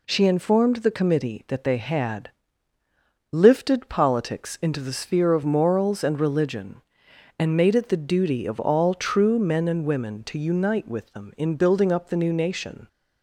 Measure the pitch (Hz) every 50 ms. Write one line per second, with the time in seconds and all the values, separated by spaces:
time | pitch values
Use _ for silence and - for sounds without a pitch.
0 | _ - - - 196 190 180 175 - - 214 226 233 247 247 233 220 226 214 -
1 | 185 180 170 147 127 120 110 104 _ - 135 131 - 139 127 120 107 127 165 151
2 | 123 113 110 101 - - _ _ _ _ _ _ _ _ _ _ _ _ _ _
3 | _ _ _ _ _ _ - 160 185 226 262 - - - 269 247 - _ - -
4 | 151 135 123 120 - - 110 - - - - - - 165 147 139 131 131 131 -
5 | - - 185 175 175 170 165 156 139 147 147 151 156 175 185 190 196 202 202 196
6 | - 147 156 139 156 151 139 151 156 135 127 107 95 98 101 - _ _ _ _
7 | _ _ - - - - _ - 165 160 160 165 170 190 208 240 233 - 190 165
8 | 147 143 180 185 185 165 135 120 95 95 110 - - - 151 156 170 180 185 -
9 | - - - 202 202 214 226 233 208 165 156 165 165 170 170 170 151 147 151 135
10 | 120 107 107 104 110 - - 151 151 160 175 180 185 202 220 208 - - 117 110
11 | - _ _ 104 101 101 - - 151 160 160 139 180 180 190 190 202 185 175 175
12 | 175 _ 180 170 170 170 165 165 160 180 185 - - - - - 110 _ _ _
13 | _ _ _ _